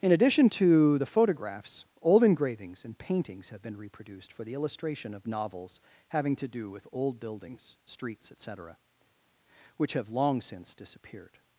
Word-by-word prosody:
In 190 Hz, -2 st, +3 dB
addition 250 Hz, -, +7 dB
to 155 Hz, -7 st, +6 dB
the 140 Hz, -1 st, -1 dB
photographs, 150 Hz, -, -1 dB, 0.2 s
old 195 Hz, +8 st, +6 dB
engravings 125 Hz, -, +1 dB
and 115 Hz, -1 st, -14 dB
paintings 105 Hz, -, -6 dB
have 105 Hz, -3 st, -18 dB
been 110 Hz, -3 st, -11 dB
reproduced 105 Hz, -2 st, -18 dB
for 115 Hz, -, -13 dB
the 115 Hz, +3 st, -11 dB
illustration 145 Hz, -4 st, -7 dB
of 100 Hz, -1 st, -15 dB
novels 105 Hz, -5 st, -8 dB, 0.3 s
having 145 Hz, -3 st, -1 dB
to 135 Hz, -, -7 dB
do 115 Hz, -5 st, -10 dB
with 100 Hz, 0 st, -16 dB
old 130 Hz, -1 st, -4 dB
buildings, 110 Hz, -6 st, -14 dB
streets, 115 Hz, -3 st, -12 dB
et -, -, -24 dB
cetera, 90 Hz, -7 st, -14 dB, 1.0 s
which 150 Hz, -1 st, -2 dB
have 130 Hz, -8 st, -5 dB
long 130 Hz, +2 st, 0 dB
since 90 Hz, -5 st, -13 dB
disappeared. -, -, -19 dB
120 Hz, 160 wpm, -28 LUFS, 105-150 Hz, 1.0 s, addition